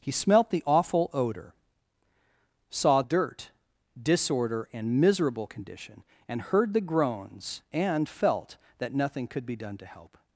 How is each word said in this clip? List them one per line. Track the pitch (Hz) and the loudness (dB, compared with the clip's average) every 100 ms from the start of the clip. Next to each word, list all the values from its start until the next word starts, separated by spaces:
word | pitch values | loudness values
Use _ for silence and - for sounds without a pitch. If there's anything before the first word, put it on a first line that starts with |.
He | - | -2
smelt | - - 214 226 | 0 6 6 6
the | 170 | -2
awful | - 156 170 170 175 | 4 2 4 0 0
odor, | 139 120 101 - _ _ _ _ _ _ _ _ _ _ _ _ | 0 -2 -2 -14 _ _ _ _ _ _ _ _ _ _ _ _
saw | - 160 135 | 0 4 4
dirt, | 123 175 156 - - _ _ _ _ 127 | 4 0 0 -8 -20 _ _ _ _ -6
disorder, | 117 170 - 135 117 113 113 | 0 2 2 0 0 -4 -6
and | 117 110 123 | -6 -2 4
miserable | 180 185 151 113 | 4 4 -2 -2
condition, | 107 - 92 92 - 104 _ _ - | -10 -10 -14 -14 -16 -20 _ _ -8
and | 120 | -8
heard | - 196 226 | 0 2 2
the | 214 | -2
groans, | 175 160 139 107 98 101 - - _ | 0 0 0 -2 -10 -14 -12 -12 _
and | 151 190 156 151 | -2 0 0 -2
felt | - 196 104 - - _ _ | 0 0 0 -6 -20 _ _
that | 120 | -4
nothing | 135 139 139 120 | -2 -2 -4 -6
could | 143 120 | -6 -6
be | |
done | 117 107 101 | -8 -8 -12
to | 92 | -14
help. | 87 82 _ _ | -18 -20 _ _